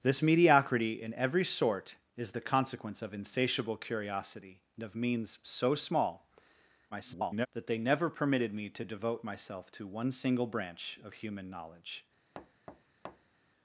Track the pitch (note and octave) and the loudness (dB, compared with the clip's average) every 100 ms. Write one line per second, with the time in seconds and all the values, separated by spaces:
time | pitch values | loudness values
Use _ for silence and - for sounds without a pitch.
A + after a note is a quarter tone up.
0 | B2+ C3+ D#3 E3 E3+ C#3+ C3 A#2+ A2+ A2 | 4 4 6 8 10 10 8 0 0 -2
1 | A2+ A2+ C3 E3+ F3 - B2+ F#2+ - - | -8 -2 0 2 0 2 2 2 -4 -20
2 | _ - A2+ A#2+ - C3+ B2+ - G#2+ G2+ | _ -10 -6 -6 2 2 2 -6 -10 -10
3 | G#2 G2+ G2 - B2+ - A2+ A2 - A2+ | -8 -8 -4 0 0 0 -2 -6 -4 -6
4 | G#2 G2 - G#2+ F#2+ F#2 _ - A2+ G#2 | -4 -6 -8 -14 -18 -20 _ -12 -10 -4
5 | A#2+ A#2+ G#2+ - - - B2 C#3+ - D#3+ | -2 -2 -4 -10 -12 0 2 2 0 0
6 | G2+ E2+ _ - _ _ _ _ _ G#2 | 0 -2 _ -20 _ _ _ _ _ -10
7 | F2+ E2 F2+ G#2 B2 A#2 - A2+ A#2 C#3+ | -10 -4 -4 -2 -2 -4 -4 -2 2 2
8 | E3 - C#3+ C3 A2+ G#2 G#2 - G#2+ G#2+ | 2 0 2 2 2 -2 -8 -8 -8 -4
9 | A2+ A#2 A2+ G2 - F#2+ - - G2+ G#2+ | -4 -4 -6 -10 -10 -12 -12 -14 -10 -4
10 | B2+ C3 C3+ B2 B2 A2+ F2+ E2+ - - | -4 -2 0 2 0 -2 -4 -8 -12 -12
11 | G#2+ - A2 G2+ F#2 F#2 E2 E2+ - - | -16 -10 -8 -8 -10 -10 -12 -14 -14 -14
12 | _ _ _ - - _ - - _ _ | _ _ _ -20 -20 _ -20 -20 _ _
13 | - - _ _ _ _ | -18 -18 _ _ _ _